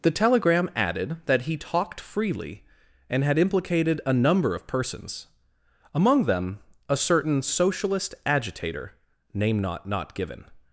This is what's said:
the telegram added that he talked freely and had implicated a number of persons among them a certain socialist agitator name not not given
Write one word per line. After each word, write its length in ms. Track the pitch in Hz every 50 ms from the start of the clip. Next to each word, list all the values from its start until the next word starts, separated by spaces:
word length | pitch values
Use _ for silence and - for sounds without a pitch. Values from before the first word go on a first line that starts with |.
the 100 | - 165
telegram 580 | 160 - 214 233 254 240 - 170 170 175 180 - -
added 420 | 120 104 87 85 - 92 131 165 165 -
that 180 | - 131 127 127
he 140 | 151 160
talked 440 | 147 - - - 170 185 - - -
freely 640 | - - - 208 220 208 139 92 82 73 - - - _ _ _ _ _ _ _ _ _
and 140 | 123 131 139
had 140 | 143 143
implicated 640 | 156 180 196 202 185 180 - 175 165 160 160 160 147 -
a 80 | 131 131
number 420 | 123 120 143 180 196 160 110 87
of 140 | - -
persons 600 | - - 131 123 - - - - - - - - _ _ _ _ _ _ _ _ _ _ _ _ _ -
among 320 | 147 185 233 285 285 185
them 340 | 120 92 90 92 92 101 104 - _ _ _ _ -
a 60 | 139
certain 460 | - - - 175 160 139 156 147 139 131
socialist 720 | - - - 180 190 185 - - 190 196 190 - - - _ _
agitator 680 | - 147 143 113 104 - - - 85 82 - 62 - _ _ _ _ _ _ _ _ -
name 260 | 98 104 110 110 107
not 260 | 98 92 85 - -
not 300 | 98 104 95 78 - -
given 300 | - 92 80 - - - - - - _ _